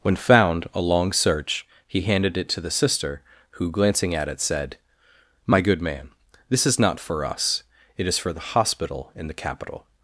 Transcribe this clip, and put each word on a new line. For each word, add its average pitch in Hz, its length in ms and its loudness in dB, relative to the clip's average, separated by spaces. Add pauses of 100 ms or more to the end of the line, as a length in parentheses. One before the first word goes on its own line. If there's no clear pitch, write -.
When 98 140 2
found, 90 580 4
a 92 80 -2
long 87 320 2
search, - 520 0 (220)
he 95 140 -2
handed 95 360 0
it 92 120 -4
to - 120 -4
the 82 100 -6
Sister, 73 500 -2 (300)
who, 87 180 -4
glancing 98 460 2
at 73 140 -2
it, - 120 -8
said: 71 360 -4 (680)
"'My 98 140 4
good 90 220 2
man, 73 280 -6 (380)
this 123 180 0
is 127 140 2
not 101 200 2
for 78 260 -6
us. - 380 -4 (340)
It 90 100 -2
is 87 100 0
for 87 140 -4
the 80 220 -10
hospital 82 600 -2
in 78 140 -10
the 78 60 -8
Capital. - 520 -10 (180)